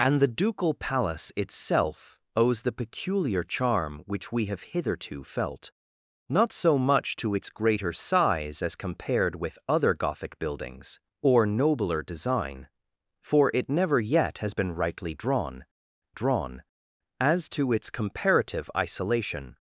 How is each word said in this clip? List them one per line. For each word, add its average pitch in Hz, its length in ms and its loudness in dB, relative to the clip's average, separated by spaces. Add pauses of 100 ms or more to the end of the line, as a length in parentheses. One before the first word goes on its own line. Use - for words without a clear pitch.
And 139 180 4
the 135 80 6
Ducal 165 460 0
Palace 101 640 -2
itself - 800 -2 (160)
owes 120 280 4
the 120 80 2
peculiar 120 720 -2
charm 82 640 -2
which 98 240 -6
we 117 160 0
have - 260 -8
hitherto 95 500 -4
felt, 76 460 -6 (580)
not 196 240 2
so 156 280 2
much 131 380 2
to 104 180 0
its - 160 -2
greater 104 420 0
size 87 720 0
as 85 120 -2
compared 92 600 -2
with 82 240 -6 (100)
other 139 240 4
Gothic - 460 -4
buildings, 65 600 -6 (220)
or 127 240 6
nobler 107 560 2
design 76 680 -4 (520)
(for 147 340 4
it 123 160 0
never 151 300 2
yet 113 400 0
has 107 160 -4
been 92 200 -2
rightly 85 400 -4
drawn 76 520 -4 (440)
drawn), 78 520 -2 (560)
as 160 300 0
to 135 220 -2
its - 200 -2
comparative 110 840 0
isolation. 92 840 -2 (180)